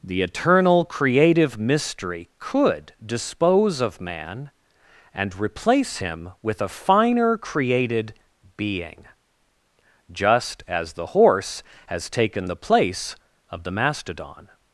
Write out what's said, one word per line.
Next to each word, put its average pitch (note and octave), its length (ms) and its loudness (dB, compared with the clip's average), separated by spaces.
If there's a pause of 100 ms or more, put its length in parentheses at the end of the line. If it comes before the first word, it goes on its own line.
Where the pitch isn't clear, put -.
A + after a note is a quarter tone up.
The F#2 180 -2
eternal F3 640 4
creative C#3+ 720 2
mystery G2+ 680 -4 (100)
could E3+ 540 0 (120)
dispose E3 760 0
of A2+ 200 -4
man, F2+ 500 -10 (640)
and G2 220 -4
replace A3 640 0
him E2+ 340 -8 (100)
with G#2+ 200 -4
a G2 80 -2
finer A3+ 680 2
created B2 800 -2 (420)
being. F#2 500 -6 (1040)
Just G#2 560 0
as E2 260 -6
the E2+ 140 -8
horse E3 560 2 (240)
has - 240 -6
taken G#2 360 -2
the F2+ 100 -4
place C#3+ 600 -2 (340)
of F2 140 -12
the F2+ 80 -6
mastodon. F2 760 -6 (240)